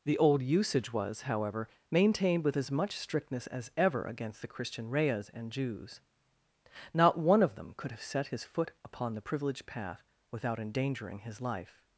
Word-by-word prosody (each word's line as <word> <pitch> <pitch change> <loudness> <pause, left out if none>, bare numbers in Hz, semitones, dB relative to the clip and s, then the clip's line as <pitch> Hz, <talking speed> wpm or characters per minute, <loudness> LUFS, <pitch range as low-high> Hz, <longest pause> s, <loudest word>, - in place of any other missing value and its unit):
The 150 0 +2
old 145 -3 +7
usage 140 - +2
was, 110 -1 -3
however, 110 +1 -2 0.2
maintained 185 -1 +5
with 145 -1 +2
as 140 0 -1
much 190 +9 0
strictness 135 -6 -4
as 125 -1 -8
ever 190 - +4
against 110 -2 -8
the - - -8
Christian 120 -2 -7
Rayahs 130 -7 +1
and 115 -1 -10
Jews: 120 -5 -6 0.9
not 170 +1 +7
one 185 +6 +7
of 180 - +2
them - - -13
could 140 - -7
have 115 - -12
set 140 0 -2
his 125 -4 -6
foot 165 0 -3
upon 120 -2 -5
the 110 - -7
privileged 140 +3 -3
path - - -8 0.3
without 115 -1 -3
endangering 110 -1 -3
his 110 +1 -12
life. 125 -2 -7
130 Hz, 175 wpm, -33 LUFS, 115-155 Hz, 0.9 s, old